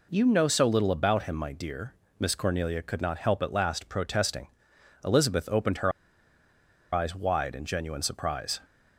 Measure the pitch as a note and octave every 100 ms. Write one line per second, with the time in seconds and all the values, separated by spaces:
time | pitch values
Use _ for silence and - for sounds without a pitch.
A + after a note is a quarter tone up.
0 | _ F#3 B3 G3 D#3 - B2+ A2 G2+ E2+
1 | F#2+ G#2+ F#2+ D#2+ D2 C#2+ E2 C#2 A2+ _
2 | _ _ F#2+ - G2 F2+ E2+ E2 - F2
3 | F2 E2 A#2 G2 - G2+ F2+ D#2+ - G2+
4 | F2 G#2+ G#2 B1 C2+ _ _ _ - _
5 | F2+ B2+ C3 F2+ - G#2+ G#2+ F#2+ F#2+ -
6 | _ _ _ _ _ _ _ _ _ F2
7 | E2+ F#2 F#2+ E2+ C#2+ C2 D2 F2+ D#2+ C#2+
8 | - - E2 C#2+ - - _ _ _